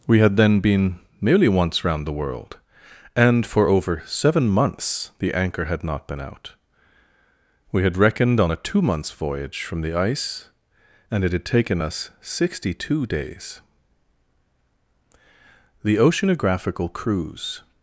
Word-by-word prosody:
We 115 Hz, -1 st, +6 dB
had 105 Hz, -2 st, +5 dB
then 105 Hz, -2 st, +6 dB
been 95 Hz, -3 st, +2 dB, 0.2 s
nearly -, -, +5 dB
once 90 Hz, -3 st, +2 dB
round 80 Hz, -4 st, -1 dB
the 80 Hz, -, -5 dB
world, 70 Hz, -4 st, -7 dB, 0.6 s
and 120 Hz, -1 st, +5 dB
for 105 Hz, 0 st, +2 dB
over 90 Hz, -4 st, +1 dB
seven 150 Hz, -3 st, +2 dB
months 100 Hz, -, 0 dB
the -, -, -2 dB
anchor 90 Hz, -1 st, -2 dB
had -, -, -5 dB
not -, -, -6 dB
been 70 Hz, 0 st, -8 dB
out. 65 Hz, -, -14 dB, 1.2 s
We 95 Hz, -, +1 dB
had 95 Hz, -2 st, +1 dB
reckoned 115 Hz, +4 st, +4 dB
on 90 Hz, -6 st, +3 dB
a 80 Hz, -, -2 dB
two 205 Hz, -, -1 dB
months' 80 Hz, -, -1 dB
voyage 70 Hz, -3 st, -6 dB
from 85 Hz, -, -6 dB
the 80 Hz, +1 st, -5 dB
ice, 95 Hz, +11 st, -2 dB, 0.6 s
and 100 Hz, -3 st, -1 dB
it 90 Hz, -, 0 dB
had 90 Hz, -, -3 dB
taken 100 Hz, -8 st, +1 dB
us 80 Hz, -1 st, -5 dB
sixty 170 Hz, -, -3 dB
two 145 Hz, -, -3 dB
days. 75 Hz, -, -7 dB, 2.2 s
The 105 Hz, 0 st, +2 dB
Oceanographical 100 Hz, -, +1 dB
Cruise. 95 Hz, -6 st, -5 dB
95 Hz, 140 wpm, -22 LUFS, 85-115 Hz, 2.2 s, We